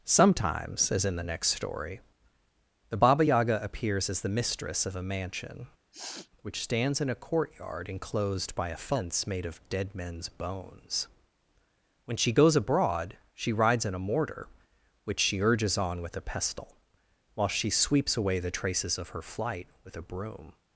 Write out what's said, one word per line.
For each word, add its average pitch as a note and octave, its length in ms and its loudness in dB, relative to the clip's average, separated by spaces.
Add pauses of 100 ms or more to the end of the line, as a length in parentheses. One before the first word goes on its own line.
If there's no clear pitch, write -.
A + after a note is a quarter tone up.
Sometimes, F2 880 4
as G2 140 2
in F#2+ 100 0
the E2+ 80 -4
next E2+ 260 -2
story, F2 520 -6 (880)
the A2+ 80 -4
Baba C3+ 300 8
Yaga A#2 400 4
appears G2+ 480 -2
as F#2 100 -4
the G2+ 80 -2
mistress - 580 -2
of F#2 80 -6
a F#2 80 -6
mansion, F#2+ 640 -6 (760)
which - 200 -8
stands B2+ 380 0
in C#3 100 0
a A#2+ 60 -2
courtyard F#2 720 -4
enclosed G2 640 -2
by F2 140 -2
a E2 80 -4
fence G2 500 -4
made F2+ 200 -4
of - 240 -8
dead F#2+ 260 -4
men's F2 320 -8
bones. F#2 800 -8 (1000)
When A#2 120 -6
she - 140 2
goes D3 240 8
abroad A2+ 600 0 (180)
she - 200 -2
rides A2+ 320 4
in G2 80 -2
a F#2 60 -4
mortar, G#2 500 -2 (560)
which G#2 140 -4
she G2 220 0
urges G#2+ 360 4
on F2 240 -2
with E2+ 140 -8
a F#2 60 -4
pestle, - 540 -6 (580)
while G2+ 140 0
she - 220 -2
sweeps - 480 2
away F#2+ 200 2
the F2+ 140 -2
traces - 460 -2
of F2 120 -10
her - 120 -10
flight G#2+ 460 -6 (160)
with - 120 -16
a E2 60 -8
broom. F#2 520 -10 (220)